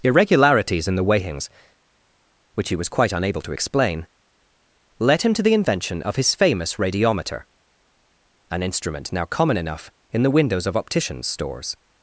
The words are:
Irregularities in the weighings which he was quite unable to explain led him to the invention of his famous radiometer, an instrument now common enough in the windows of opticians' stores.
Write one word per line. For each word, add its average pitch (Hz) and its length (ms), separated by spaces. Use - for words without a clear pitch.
Irregularities 135 840
in 95 80
the 92 80
weighings 95 460
which 104 140
he 98 60
was 85 140
quite 117 240
unable 90 280
to 80 120
explain 85 560
led 131 260
him 226 100
to 214 100
the 220 100
invention 101 500
of 104 120
his - 200
famous 107 400
radiometer, 98 720
an 90 140
instrument 80 480
now 87 140
common 156 320
enough 80 340
in 117 100
the 135 80
windows 117 360
of 95 100
opticians' 95 500
stores. 67 480